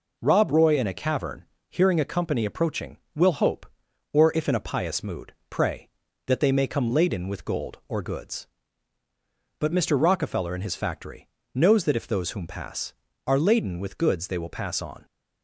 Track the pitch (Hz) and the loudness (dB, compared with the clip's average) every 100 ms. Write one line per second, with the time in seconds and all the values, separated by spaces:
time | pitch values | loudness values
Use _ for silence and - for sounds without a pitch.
0 | _ _ 120 185 180 156 160 151 107 90 | _ _ 2 4 4 4 4 4 0 -2
1 | 156 147 80 76 _ _ _ - 190 170 | -2 -2 -4 -8 _ _ _ 2 2 2
2 | 143 - 170 135 104 - 165 - 69 - | 0 -2 -2 0 -2 0 -2 -2 -10 -14
3 | _ 147 180 147 190 - - _ _ _ | _ 2 2 4 0 0 -12 _ _ _
4 | _ 147 160 160 151 117 - 123 87 - | _ 4 4 4 0 -2 -2 -4 -4 -6
5 | 104 80 - _ _ - 123 69 - _ | -6 -8 -10 _ _ -2 -2 -2 -14 _
6 | _ _ - 127 139 135 135 147 117 135 | _ _ -4 2 2 2 0 0 0 2
7 | 175 98 92 98 - 90 71 - _ 110 | 2 0 -4 -6 -4 -4 -4 -12 _ -6
8 | 90 78 - - - _ _ _ _ _ | -4 -8 -8 -14 -14 _ _ _ _ _
9 | _ _ _ _ _ _ 151 175 165 139 | _ _ _ _ _ _ 0 0 2 2
10 | 160 185 147 107 87 90 98 - 98 78 | 4 2 0 -2 -2 -4 -6 -4 -6 -6
11 | 76 60 _ _ _ 127 175 220 156 123 | -12 -14 _ _ _ 2 4 4 2 -2
12 | - 101 87 104 85 - 58 - - _ | 0 -2 -2 -6 -8 -10 -10 -10 -12 _
13 | _ _ - 139 170 233 117 87 98 - | _ _ -2 0 2 2 0 -4 -6 -2
14 | 165 90 - 90 82 - 98 - 80 - | 0 0 -2 -4 -6 -8 -6 -6 -8 -12
15 | - _ _ _ | -20 _ _ _